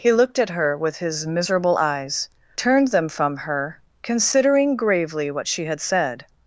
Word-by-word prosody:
He 240 - +5
looked 250 +3 +3
at 230 -5 +2
her 155 -4 0
with 155 +1 -3
his 160 -3 -4
miserable 175 +2 +1
eyes, 145 -3 -1 0.3
turned 265 +1 +3
them 160 - +2
from 145 -2 -2
her, 145 +1 -5 0.2
considering 270 +4 +3
gravely 165 -10 -1
what 145 - -6
she 170 - -1
had 155 -2 -5
said. 160 -10 -1
170 Hz, 165 wpm, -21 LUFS, 150-235 Hz, 0.3 s, He